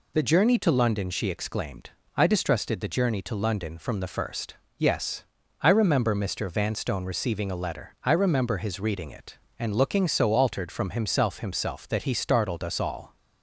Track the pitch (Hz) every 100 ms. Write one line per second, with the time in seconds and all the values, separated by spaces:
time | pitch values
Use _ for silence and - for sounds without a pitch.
0 | _ 156 123 165 226 247 - 127 120 104
1 | 92 - 104 85 - 107 76 58 - _
2 | _ - 170 202 - 120 - 101 98 -
3 | 123 107 - 104 110 107 82 82 - 104
4 | 92 - 85 - - - _ _ 151 85
5 | - - _ _ _ _ 147 208 202 139
6 | 110 101 101 - 98 104 104 107 - 98
7 | 92 90 131 101 98 90 90 78 - _
8 | - 165 196 143 120 95 107 - 107 92
9 | 78 57 - - _ _ 117 104 135 202
10 | 180 - 117 110 131 - - - 98 107
11 | 110 - 107 - 104 - 87 69 - 104
12 | 139 123 - 127 101 85 85 - 87 60
13 | - _ _ _